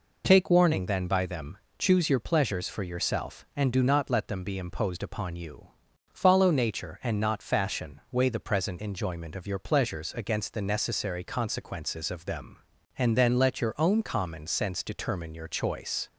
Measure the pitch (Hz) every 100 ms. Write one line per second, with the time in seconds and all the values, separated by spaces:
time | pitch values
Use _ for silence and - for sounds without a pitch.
0 | _ _ - 190 - 180 175 156 92 95
1 | 90 95 92 85 71 - _ _ - 185
2 | 160 131 - 160 135 92 - - 90 87
3 | - 95 - - - - 135 127 127 143
4 | - 117 - 95 92 95 90 - 104 87
5 | 95 - 92 87 82 73 - _ _ _
6 | _ - 185 190 185 147 117 - 82 87
7 | 123 104 107 107 - 113 98 - 78 76
8 | _ 123 127 107 - 101 98 87 104 98
9 | 101 85 82 92 98 98 - 147 123 82
10 | - - 107 107 - 110 98 107 - -
11 | 101 90 90 - 110 - - 87 78 -
12 | - 87 - 78 64 - _ _ _ -
13 | 120 113 120 123 131 - 113 - 165 220
14 | - 110 87 80 78 - 104 92 - 107
15 | - 95 80 80 80 - 104 80 - -
16 | -